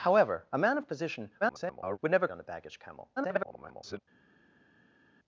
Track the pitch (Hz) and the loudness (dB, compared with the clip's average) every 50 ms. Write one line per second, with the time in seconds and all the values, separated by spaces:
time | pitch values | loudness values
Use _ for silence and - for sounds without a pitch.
0 | - 175 190 214 180 110 90 82 - _ - 135 175 226 277 294 294 - 156 135 | 6 6 8 8 6 6 2 -4 -2 _ 0 2 2 2 2 0 -2 -6 -6 -4
1 | 165 151 - - 107 - _ - 202 233 - - - 180 - - - - - - | -4 -6 -4 -8 -10 -12 _ -2 -2 -2 -2 -2 -8 -8 -8 -6 -6 -6 -4 -2
2 | - 156 175 185 180 - 90 85 82 - 87 82 - 78 - - - - 80 82 | 2 4 4 4 4 2 -2 -8 -10 -10 -10 -10 -10 -14 -18 -16 -16 -18 -16 -16
3 | - _ _ 262 285 185 - - - - - - - - - - - - - - | -18 _ _ -4 -4 -2 -2 -2 -4 -4 -10 -16 -18 -16 -16 -16 -12 -12 -12 -12
4 | _ _ _ _ _ _ _ _ _ _ _ _ _ _ _ _ _ _ _ _ | _ _ _ _ _ _ _ _ _ _ _ _ _ _ _ _ _ _ _ _
5 | _ _ _ _ _ | _ _ _ _ _